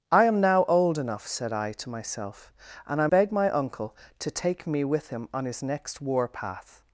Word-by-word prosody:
"I 220 +3 +9
am 220 -3 +4
now 190 -1 +6
old 170 -1 +4
enough," 115 -8 -5
said 115 -2 -4
I 105 0 -3
to 105 - -10
myself, 110 -3 -8 0.4
"and 145 +2 -1
I 150 - +5
beg 195 +4 +5
my 200 -2 +3
uncle 130 -6 -3 0.2
to 150 - -4
take 175 +1 -3
me 145 -3 0
with 150 +2 -1
him 115 -3 -8
on 130 0 -3
his 125 +2 -6
next 145 +2 -5
war 130 -3 0
path. 95 -6 -11
140 Hz, 210 wpm, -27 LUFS, 115-175 Hz, 0.4 s, I